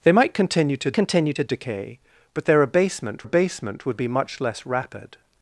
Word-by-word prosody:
They 165 Hz, -, +8 dB
might 240 Hz, +8 st, +5 dB
continue 165 Hz, -8 st, +2 dB
to 135 Hz, -, -2 dB
continue 175 Hz, -8 st, +2 dB
to 145 Hz, +1 st, -2 dB
decay, 120 Hz, -3 st, -7 dB, 0.4 s
but 155 Hz, -, -5 dB
their 150 Hz, -3 st, +6 dB
abasement 160 Hz, -, 0 dB
abasement 170 Hz, -, -1 dB
would 130 Hz, -5 st, -3 dB
be 125 Hz, -, -2 dB
much 130 Hz, +3 st, -3 dB
less 110 Hz, -4 st, -4 dB
rapid. 125 Hz, +1 st, -6 dB
140 Hz, 175 wpm, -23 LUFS, 125-170 Hz, 0.4 s, They